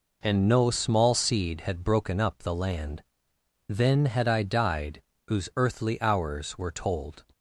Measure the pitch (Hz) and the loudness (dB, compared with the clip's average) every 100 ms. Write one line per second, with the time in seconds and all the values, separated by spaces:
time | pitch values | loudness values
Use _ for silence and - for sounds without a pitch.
0 | _ _ 107 101 98 123 120 - - 110 | _ _ 0 2 4 4 2 0 0 4
1 | 120 120 - 113 85 80 - 87 90 110 | 4 2 0 0 -2 -4 -6 -4 0 0
2 | - 92 107 - - 87 95 85 76 76 | 0 -2 -2 -4 -6 -2 -2 -4 -6 -8
3 | _ _ _ _ _ _ - 104 123 139 | _ _ _ _ _ _ -8 0 2 4
4 | 143 117 120 113 98 117 107 78 73 - | 2 0 2 0 0 0 0 -2 -6 -10
5 | _ _ - 107 90 - 127 - 110 117 | _ _ -4 -2 -2 0 0 0 -4 0
6 | 113 101 78 73 73 - 90 - 104 85 | 0 0 -2 -6 -8 -8 -8 -4 -4 -4
7 | 73 - _ _ | -6 -16 _ _